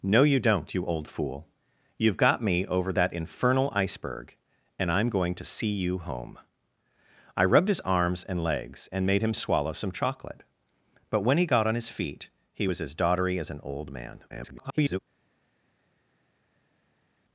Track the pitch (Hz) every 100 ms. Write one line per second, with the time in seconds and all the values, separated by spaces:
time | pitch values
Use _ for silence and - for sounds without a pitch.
0 | 98 110 147 139 117 98 - 92 87 82
1 | 76 - 71 69 - _ _ _ _ _
2 | 110 92 127 - 113 90 95 92 90 90
3 | 90 85 82 - 123 131 143 101 95 -
4 | 69 57 62 _ _ _ _ - 90 87
5 | 113 104 87 90 - - 110 104 90 90
6 | 82 62 57 55 _ _ _ _ _ _
7 | _ _ - - 92 127 190 180 - 92
8 | 87 90 - 90 82 69 58 67 - 95
9 | 95 98 113 110 - 82 73 80 98 -
10 | 127 131 - - - _ _ _ _ _
11 | _ 107 107 151 175 120 110 117 113 -
12 | 80 - - _ _ - 98 85 73 76
13 | 87 90 92 92 78 76 - 69 73 65
14 | 57 52 - 57 - - - - 147 -
15 | _ _ _ _ _ _ _ _ _ _
16 | _ _ _ _ _ _ _ _ _ _
17 | _ _ _